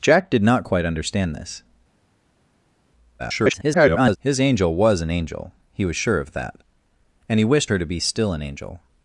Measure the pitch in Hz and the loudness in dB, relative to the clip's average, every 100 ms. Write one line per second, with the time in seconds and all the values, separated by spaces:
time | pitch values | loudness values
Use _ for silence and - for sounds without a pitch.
0 | - 170 190 123 104 123 87 92 85 80 | 6 4 4 2 4 2 0 -2 0 -4
1 | - 104 90 76 - - _ _ _ _ | -4 -2 -2 -6 -12 -16 _ _ _ _
2 | _ _ _ _ _ _ _ _ _ _ | _ _ _ _ _ _ _ _ _ _
3 | _ _ - - 107 - 151 175 147 - | _ _ -10 0 0 0 -2 4 4 4
4 | 127 98 135 131 135 120 90 82 110 95 | 2 2 -2 0 2 2 2 4 2 2
5 | 80 87 76 - - _ _ - 92 - | 0 -2 -4 -8 -14 _ _ -4 -4 -2
6 | - 90 69 - 62 - _ _ _ _ | -2 -2 -2 -8 -10 -12 _ _ _ _
7 | _ _ - 110 110 147 - 101 82 85 | _ _ -4 0 2 2 0 -2 -2 -4
8 | - - 107 78 73 71 - 85 _ _ | -4 -2 -2 -2 -8 -10 -14 -16 _ _